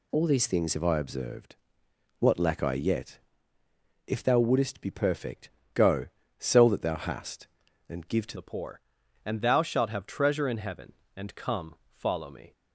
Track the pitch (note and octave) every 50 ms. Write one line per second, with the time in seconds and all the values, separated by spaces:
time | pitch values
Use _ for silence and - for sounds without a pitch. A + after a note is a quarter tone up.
0 | _ _ - D3+ E3+ D#3+ C#3+ B2 - - F#2+ F2 E2+ D#2+ - D#2 D#2+ F2 D#2+ D2+
1 | D2 C2 C2+ C2+ B1+ A#1 A1+ A1 - _ - _ _ _ _ _ _ _ _ _
2 | _ _ _ _ A#2 B2+ - - E2+ E2 D#2 - - C#2 C2 C#2 C#2+ F#2 F2 C2+
3 | C2 - - - _ _ _ _ _ _ _ _ _ _ _ _ _ _ _ _
4 | _ - B2+ A#2 - C3 B2+ A#2+ A#2+ A2+ C3 C3 C#3 B2+ - - - G2+ - -
5 | G#2 F#2+ F2 - - B1 - _ - - _ _ _ _ _ - A2 G2 D#2 C2+
6 | C2 - _ _ _ _ _ _ - - - B2 A#2+ A#2 G#2+ - - D#2+ D#2+ D#2+
7 | - F#2 C#2 - - - - - - _ _ _ _ _ _ _ _ - E2+ F2
8 | E2+ _ A2+ A2+ G#2 - - F#2 - - - G2 E2+ B1 G1+ - _ _ _ _
9 | _ _ _ _ _ G#2+ A2+ G#2+ G#2 A#2+ C3 D3+ E3 - - C3+ A#2 G#2+ A2 G2+
10 | F#2+ - - - C#3+ D3 D3 D3 D3 C3 A#2 A2 G2 G#2 F2 D#2+ B1 - _ _
11 | _ _ _ G2 G2 G2 - - - - A#2 F#2+ D#2+ D#2+ D#2 _ _ _ _ _
12 | - A2 F#2 E2 D#2 C#2+ C#2 A1 A1 - _ _ _ _